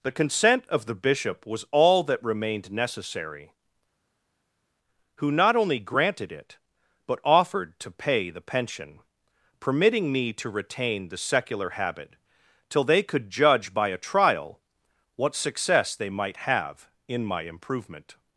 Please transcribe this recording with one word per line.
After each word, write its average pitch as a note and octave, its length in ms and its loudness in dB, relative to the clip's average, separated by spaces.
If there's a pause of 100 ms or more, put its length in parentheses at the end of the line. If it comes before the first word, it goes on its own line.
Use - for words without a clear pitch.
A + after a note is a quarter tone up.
The C3+ 80 -2
consent A3 560 2
of C#3+ 200 -2
the A#2 80 -4
bishop A2+ 500 -2
was A2 240 -6
all F3 340 6
that C#3 200 -2
remained A2 480 -4
necessary, F2 800 -6 (1600)
who D3 160 -2
not F#3+ 240 4
only F#3+ 240 2
granted C3 520 -2
it, - 260 -16 (500)
but B2+ 180 -2
offered F3 540 4
to - 120 -16
pay A2 380 -2
the E2+ 120 -14
pension, E2 580 -6 (600)
permitting E3+ 540 2
me B2 200 -2
to - 180 -10
retain G2+ 580 -6
the F2+ 80 -12
secular G#2 540 -4
habit E2 460 -8 (520)
till D3 140 2
they D#3+ 200 4
could B2 260 -6
judge A#2+ 440 4
by G#2 160 0
a F#2 80 -4
trial A2+ 600 0 (560)
what C#3+ 200 -2
success - 600 0
they G2+ 140 -6
might G2 280 -6
have F2 520 -4 (180)
in A#2+ 180 -4
my F2+ 180 -4
improvement. E2+ 760 -10 (200)